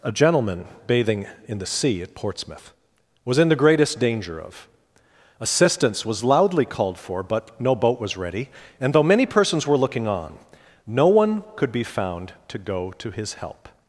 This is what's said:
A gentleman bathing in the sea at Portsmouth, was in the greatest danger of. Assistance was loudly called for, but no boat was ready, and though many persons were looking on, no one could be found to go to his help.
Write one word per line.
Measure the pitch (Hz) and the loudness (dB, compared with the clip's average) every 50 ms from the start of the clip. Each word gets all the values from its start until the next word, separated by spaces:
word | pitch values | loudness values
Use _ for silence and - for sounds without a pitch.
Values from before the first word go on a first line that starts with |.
| - | -6
A | 120 | -6
gentleman | 107 - 143 165 170 147 117 101 87 85 87 - - - - | 2 4 4 4 4 2 0 -2 -6 -8 -10 -14 -20 -18 -2
bathing | - 120 120 117 110 107 101 98 - - - - | 0 0 2 2 0 -2 -2 -4 -10 -16 -20 -12
in | - 110 101 | -10 -10 -8
the | 95 | -8
sea | - - - - 139 107 87 | -6 -6 -2 -2 -2 -2 -2
at | 87 - _ | -8 -12 _
Portsmouth, | - - 104 90 - - - 78 - - - _ _ _ _ _ _ _ _ _ _ _ | -8 -8 -8 -8 -8 -14 -14 -16 -18 -20 -20 _ _ _ _ _ _ _ _ _ _ _
was | 123 123 | -2 2
in | 143 165 165 | 2 4 4
the | 156 | 4
greatest | 131 143 156 160 151 151 - - - | 4 6 6 6 6 2 0 2 0
danger | - 120 117 110 95 85 80 80 | 0 0 0 -2 -6 -8 -12 -12
of. | 82 - - - - _ _ _ _ _ _ _ _ _ _ _ _ _ _ _ | -14 -16 -18 -20 -20 _ _ _ _ _ _ _ _ _ _ _ _ _ _ _
Assistance | 113 - - - 170 170 - - 147 120 101 - - | -6 -4 2 4 4 4 4 2 0 0 0 -2 -6
was | 110 110 98 117 | -6 -6 -2 2
loudly | 127 139 156 196 202 180 156 123 | 2 4 4 4 2 2 0 -2
called | - - - 107 95 92 | -2 -2 -4 -4 -4 -4
for, | - - - 92 92 | -8 -10 -8 -8 -8
but | 95 - 110 113 - - - - | -4 -2 -4 -4 -4 -8 -12 -4
no | 120 131 131 | 0 0 0
boat | 107 127 117 123 - | 2 2 0 0 0
was | 110 98 - | -6 -8 -6
ready, | 95 92 87 87 104 135 - - - - - _ _ | -6 -6 -6 -6 -8 -10 -10 -16 -20 -20 -20 _ _
and | 131 131 147 | -4 2 4
though | 156 147 | 4 6
many | 165 196 240 262 | 6 4 4 4
persons | 254 - 214 196 - - 160 - | 2 2 2 2 2 0 -2 2
were | 143 147 | 2 2
looking | 135 135 127 - 120 113 | 2 2 0 -2 -4 -2
on, | 107 101 90 80 78 - - - _ - _ _ _ _ _ _ | -2 -4 -4 -6 -10 -16 -20 -20 _ -20 _ _ _ _ _ _
no | 107 113 127 147 | -6 0 4 4
one | 180 202 220 214 214 220 208 185 - - | 6 6 6 4 2 0 -4 -6 -12 -4
could | - 143 127 | -4 -4 -2
be | 110 120 117 | -2 -4 -6
found | - - 123 98 92 87 87 92 92 - _ _ | -4 -4 -4 -4 -4 -6 -8 -10 -14 -16 _ _
to | - - | -14 -14
go | 110 92 104 98 90 90 92 92 | -12 -8 -6 -6 -6 -6 -10 -12
to | _ - 117 | _ -14 -12
his | 95 113 107 - - | -10 -8 -10 -10 -10
help. | - - 87 - _ _ - _ _ _ | -12 -12 -14 -14 _ _ -20 _ _ _